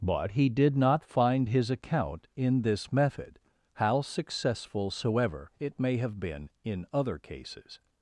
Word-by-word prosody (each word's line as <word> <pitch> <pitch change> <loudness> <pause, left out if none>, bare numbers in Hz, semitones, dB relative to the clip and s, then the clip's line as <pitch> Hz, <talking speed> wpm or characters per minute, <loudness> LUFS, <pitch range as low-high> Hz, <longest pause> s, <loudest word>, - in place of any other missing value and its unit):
But 95 0 -1
he 140 +5 +4
did 140 +4 +4
not 135 +3 +4
find 125 0 +3
his 125 +1 +2
account 150 +5 -3
in 130 -1 +2
this 110 -3 -1
method, 140 +1 +1 0.4
how 125 +6 +2
successful 130 - -3
soever 110 - -1
it 145 -2 -7
may 125 -1 +1
have 115 -5 -4
been 75 -6 -8
in 95 -6 -5
other 125 - 0
cases. - - -14
125 Hz, 150 wpm, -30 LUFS, 105-135 Hz, 0.4 s, he